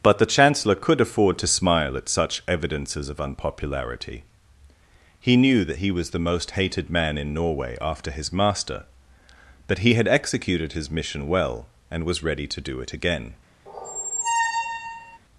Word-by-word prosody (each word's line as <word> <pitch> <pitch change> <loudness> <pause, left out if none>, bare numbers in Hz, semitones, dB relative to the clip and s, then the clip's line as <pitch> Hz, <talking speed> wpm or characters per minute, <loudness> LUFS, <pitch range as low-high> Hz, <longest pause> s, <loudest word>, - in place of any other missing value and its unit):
But - - +7
the - - +5
Chancellor 140 -7 +6
could 160 - +2
afford 110 -6 +3
to - - -3
smile 85 -7 +3
at - - -7
such - - 0
evidences 70 -1 -3
of 75 - -11
unpopularity. 70 -3 -7 1.0
He 125 0 +5
knew 125 -4 +6
that 80 - -6
he 100 +3 -1
was 85 -3 -3
the 90 - -4
most 85 0 -1
hated 95 -1 -2
man 80 -3 0
in 75 +1 -6
Norway 80 -7 -3
after - - -5
his 80 +2 -6
master 100 +1 0 0.8
but 95 - 0
he 120 +5 +6
had 115 -3 +3
executed 80 -6 +1
his 75 -3 -7
mission 75 -2 -5
well 95 +1 -1 0.2
and 80 - -5
was 85 -1 -2
ready 75 -3 -3
to - - -6
do 65 -1 -8
it - - -10
again. - - -3
85 Hz, 155 wpm, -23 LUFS, 75-100 Hz, 1.0 s, But